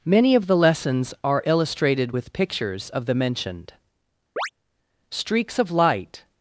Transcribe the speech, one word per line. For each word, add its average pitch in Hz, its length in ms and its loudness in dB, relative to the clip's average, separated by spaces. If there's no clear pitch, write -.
Many 226 280 6
of 214 140 2
the 185 100 4
lessons 156 560 2
are 139 220 0
illustrated 143 680 0
with 123 200 -6
pictures 104 600 -6
of 123 160 -6
the 127 80 0
mentioned. 117 580 -4
Streaks - 480 -4
of 202 140 0
Light. 160 540 0